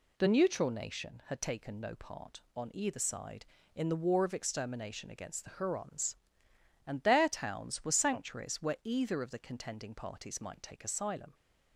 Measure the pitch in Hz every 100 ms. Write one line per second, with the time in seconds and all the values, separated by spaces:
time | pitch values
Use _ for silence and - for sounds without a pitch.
0 | _ _ 190 233 370 - 147 110 107 -
1 | - 120 - 139 - 117 - 104 113 113
2 | - - - - _ - 120 - 208 143
3 | - - 104 104 - - _ - 165 165
4 | 170 185 190 185 - - 123 123 107 107
5 | - 110 90 - - - 190 135 - -
6 | - - _ _ _ _ _ _ - 139
7 | 208 269 320 - 107 107 113 - - -
8 | 294 240 - - - - 156 - - 254
9 | 247 165 123 120 - 123 - 107 107 110
10 | 104 - 104 - 104 - - - - -
11 | 208 180 - _ _ _ _